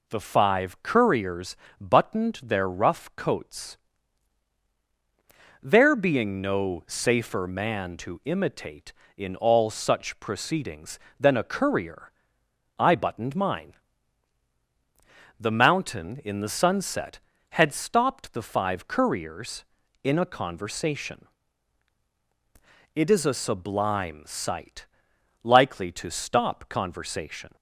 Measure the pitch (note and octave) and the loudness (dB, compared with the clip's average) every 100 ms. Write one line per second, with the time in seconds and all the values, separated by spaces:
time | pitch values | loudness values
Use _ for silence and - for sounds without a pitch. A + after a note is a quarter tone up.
0 | _ G#2+ - A#2+ G2+ F#2+ F#2 - - A#3 | _ -8 0 4 4 2 -2 -8 0 4
1 | A#3+ C3 F#2+ F2 F#2 - - _ F#2+ B2+ | 4 2 0 -6 -10 -16 -20 _ 4 4
2 | - A3 A3+ - A#2 G2+ F#2+ F2+ B2 E3+ | 4 -2 -4 -4 -2 0 0 2 2 0
3 | - - - G#2 - - - - _ _ | -12 -6 -2 -2 -4 -16 -16 -18 _ _
4 | _ _ _ _ _ _ _ _ _ _ | _ _ _ _ _ _ _ _ _ _
5 | _ _ _ - - _ C3 G#3 D4 C#4 | _ _ _ -20 -20 _ 4 6 6 4
6 | F3+ C3+ G#2 F#2+ G2 G2 F#2+ F2 - - | 2 2 0 -2 0 0 0 -4 -8 -2
7 | - A#2+ - G#2+ F#2 F#2 G#2+ G#2+ F2+ F2 | 2 2 0 -6 -4 -4 -4 -4 -6 -10
8 | - F2 - F#3 F3 - D#2+ D2+ - _ | -12 -10 -6 -4 -4 -6 -14 -14 -20 _
9 | _ - F#2+ F#2 A#2 A#2 A2 - - A#2 | _ -10 -10 -2 4 6 4 -2 0 0
10 | - - - G2 - D#3+ G#2 D2+ D#2+ - | -2 -12 -8 -8 -6 -6 -6 -12 -16 -18
11 | - _ C#3 B2+ - - C#4+ F#3+ E2 D#2 | -20 _ 4 4 -2 -2 0 0 -4 -14
12 | - _ _ _ _ _ _ - C3 D#3+ | -20 _ _ _ _ _ _ 0 2 2
13 | F#2+ - A#2+ D#3 G3 F#2 D#2 _ _ _ | 0 -4 -8 -4 -4 -4 -10 _ _ _
14 | _ _ _ _ _ _ _ _ _ _ | _ _ _ _ _ _ _ _ _ _
15 | _ - - _ A2 A2 C3 F#3 - - | _ -20 -20 _ -2 6 6 6 -2 -10
16 | E2 C3 G#2 G2+ G#2 - F3 G3 - - | -10 -10 -8 -6 -4 2 2 2 -2 -6
17 | C2+ - _ _ _ - D#3 - - A#3 | -8 -16 _ _ _ 2 2 2 -2 0
18 | B3+ - - - - A2+ F#2 F#2 - - | 0 -4 -12 -10 -4 -2 -2 -4 -4 0
19 | B3+ A2+ D#2 D#2+ A#2+ - _ _ _ _ | 0 0 -6 -12 -12 -14 _ _ _ _
20 | C3 D3+ F3+ - F2+ E2+ G#2 - D#3+ C#3+ | 0 0 -2 -4 -6 -6 -10 -4 -4 -4
21 | - - _ _ _ _ _ _ _ _ | -10 -14 _ _ _ _ _ _ _ _
22 | _ _ _ _ _ _ _ _ _ - | _ _ _ _ _ _ _ _ _ -2
23 | D#3 G#3 D3 A#2 - G2 G2+ G2+ G#2 G2+ | 2 4 2 -2 -4 -4 -2 0 0 0
24 | F2 D2+ D2 - - E2+ - - - _ | -4 -10 -14 -8 -6 -6 -8 -20 -20 _
25 | _ _ _ _ A#2 B2 C3+ - F2+ - | _ _ _ _ 6 6 6 0 -8 -6
26 | F2 - - - A3+ - - A#2 F#2 E2+ | -8 -8 0 0 0 -6 -6 -4 -4 -8
27 | D#2+ F#2+ F2+ - - _ | -10 -10 -10 -14 -16 _